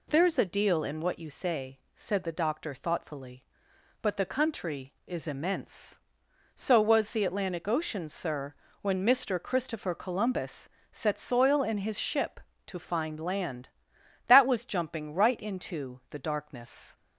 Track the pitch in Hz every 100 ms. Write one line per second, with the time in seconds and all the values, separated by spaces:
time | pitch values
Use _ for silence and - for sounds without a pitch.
0 | - 311 359 294 233 202 208 160 127 156
1 | 170 - 160 - 180 156 131 135 _ -
2 | - 202 170 160 156 151 156 135 170 170
3 | - 143 127 123 _ _ _ _ _ _
4 | 214 - 190 - 311 - 175 143 131 _
5 | - 175 160 135 165 180 - - - -
6 | _ _ _ _ _ - - 233 214 220
7 | 208 226 196 196 190 175 202 262 339 196
8 | 156 - 170 147 143 - _ _ 202 190
9 | 196 254 - 180 - 254 - 214 190 170
10 | - 180 240 190 135 - - _ _ -
11 | 214 - - 247 262 294 226 208 202 208
12 | - 294 - - - _ - 175 - 170
13 | 156 156 165 196 170 123 123 _ _ _
14 | _ _ - 269 262 247 - 185 160 160
15 | 151 160 220 247 208 190 - 165 131 123
16 | _ 143 156 151 - 123 120 - - -
17 | _